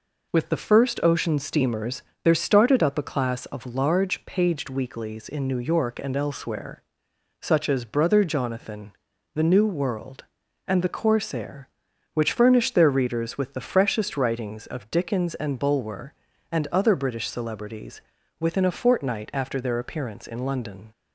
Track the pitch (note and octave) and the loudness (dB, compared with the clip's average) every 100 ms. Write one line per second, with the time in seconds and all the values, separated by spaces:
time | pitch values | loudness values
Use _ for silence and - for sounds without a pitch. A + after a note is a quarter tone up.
0 | _ _ _ E3 - F#3+ - G#3+ B3 - | _ _ _ -2 0 -6 4 6 6 2
1 | E3+ E3+ E3+ D3+ - D3+ B2+ A2 A2 - | 2 2 2 0 0 0 0 0 -4 -6
2 | _ _ E3 E3 - G3+ A#3+ C4 D3 D3+ | _ _ 2 2 4 6 6 4 4 0
3 | - C#3+ B2+ B2+ - B2+ B2+ A#2+ C#3 F3+ | -4 -2 -2 -4 -8 -10 -6 -2 0 2
4 | F#3+ - - - F3+ D#3 - C3+ B2+ A#2+ | 0 -4 -6 0 0 0 -4 -4 -4 -6
5 | A2 A2 - D3+ C3+ B2+ B2 E3+ B2 - | -8 -8 -8 -4 -2 -2 0 0 0 -4
6 | C#3 C3 D3 C#3 - G#2+ - - _ _ | -4 -2 -2 -4 -6 -6 -8 -14 _ _
7 | _ _ _ _ - D#3 - C3+ A#2 C#3+ | _ _ _ _ 0 0 2 -2 -2 0
8 | E3 G#3 F3+ C#3+ B2 A2+ - G#2+ G2 _ | 4 4 2 0 -2 -6 -10 -12 -12 _
9 | _ _ _ D3+ D#3+ F#3+ G#3+ E3 C3+ A2 | _ _ _ -2 4 4 2 0 -2 -4
10 | - C3+ _ _ _ _ - F#3 F3 - | -8 -16 _ _ _ _ 0 0 0 0
11 | A3 A3 - B2+ G#2+ C#3 C3 _ _ _ | 2 2 0 -6 -6 -12 -18 _ _ _
12 | _ - D3+ - B3 B3+ A3 - D#3 C3+ | _ 0 0 4 6 6 4 4 4 4
13 | B2 A#2+ A#2 - C3 - - F#3 G3 - | 0 -2 -4 -4 -6 -6 0 2 2 0
14 | G3+ - A#2+ A#2 G#2+ A2 - B2+ - E3+ | -2 0 0 0 -6 -10 -10 -12 -2 -2
15 | F#3 F#3+ F3 - D3+ C3 C#3+ C#3+ A2 G#2 | 0 0 0 -2 -4 0 2 0 -2 -8
16 | C#3 _ _ _ _ E3 D3 F#3 G#3 D#3+ | -10 _ _ _ _ -4 0 2 2 2
17 | C3 A2+ - - A#2 G#2+ G#2+ A2 A#2 - | 0 -4 -6 -6 -6 -6 -8 -10 -12 -16
18 | _ _ _ _ E3 F#3+ F#3 - B3 B3 | _ _ _ _ -2 2 0 2 2 2
19 | C3+ A2 A2 C#3 C3 C3+ B2 A#2+ - D#3+ | 0 -6 -4 -4 -4 -4 -2 -4 -4 -6
20 | B2 G#2 - A#2 C3 C3+ A2 G2 G#2+ _ | -6 -8 -10 -6 -4 -4 -6 -12 -16 _
21 | _ | _